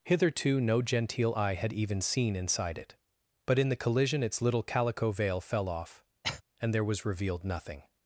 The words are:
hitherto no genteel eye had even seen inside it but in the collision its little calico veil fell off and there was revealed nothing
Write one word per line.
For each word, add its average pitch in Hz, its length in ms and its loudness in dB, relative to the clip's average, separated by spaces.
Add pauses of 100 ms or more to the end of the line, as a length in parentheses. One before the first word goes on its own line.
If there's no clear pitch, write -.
hitherto 156 560 2
no 117 220 4
genteel 117 540 0
eye 101 200 0
had 104 180 -2
even 101 280 -2
seen 110 360 0
inside 90 420 -2
it - 160 -16 (520)
but 127 120 4
in 135 100 2
the 131 80 0
collision 131 460 2
its 110 180 -2
little 117 220 2
calico 117 480 0
veil 98 300 -2
fell 101 280 -2
off 82 360 -8 (560)
and 113 140 0
there 110 100 2
was 104 200 -2
revealed 92 400 -2
nothing 82 380 -6 (240)